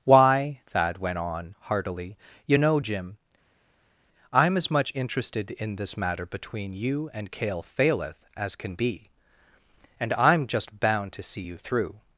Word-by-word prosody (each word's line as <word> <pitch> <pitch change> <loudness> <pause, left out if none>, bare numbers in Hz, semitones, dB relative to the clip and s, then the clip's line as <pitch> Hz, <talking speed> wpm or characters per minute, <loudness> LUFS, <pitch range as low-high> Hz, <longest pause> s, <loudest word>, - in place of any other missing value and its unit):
"Why," 135 +1 +7
Thad 85 +1 0
went 90 -2 -3
on, 85 +1 -6
heartily, 95 -1 -5 0.3
"you 140 - +6
know, 150 +1 +4
Jim, 105 -6 -5 1.2
I'm 180 +3 +6
as 175 -2 +2
much 145 -3 +2
interested 125 -5 -3
in 110 -1 -6
this 100 -1 -2
matter 90 0 -3
between 100 +1 -9
you 140 +9 -3
and 105 -3 -9
Cale 100 -7 -4
Faileth - - 0
as - - -3
can 90 - -9
be. 120 -4 -3 0.9
And - - -2
I'm 155 -3 +6
just 105 -1 -1
bound 105 -3 +1
to - - -8
see 100 - +3
you 90 -1 -10
through. 110 0 -3
105 Hz, 155 wpm, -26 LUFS, 95-135 Hz, 1.2 s, Why